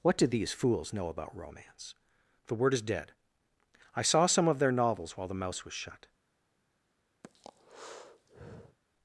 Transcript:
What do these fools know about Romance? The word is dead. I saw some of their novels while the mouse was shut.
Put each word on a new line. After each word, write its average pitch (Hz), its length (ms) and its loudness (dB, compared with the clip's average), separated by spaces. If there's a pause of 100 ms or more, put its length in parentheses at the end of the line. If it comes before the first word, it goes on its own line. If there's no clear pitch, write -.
What 180 160 4
do 165 80 6
these 117 260 0
fools 107 420 0
know 95 160 -4
about 78 260 -8
Romance? - 580 -16 (540)
The 120 80 -2
word 127 180 4
is 123 80 0
dead. 104 300 -4 (840)
I 120 60 -2
saw 160 240 6
some 175 220 4
of 151 100 4
their 135 140 4
novels 117 440 0
while 92 120 -6
the 95 80 -6
mouse 92 280 -6
was 87 100 -14
shut. - 340 -12 (3000)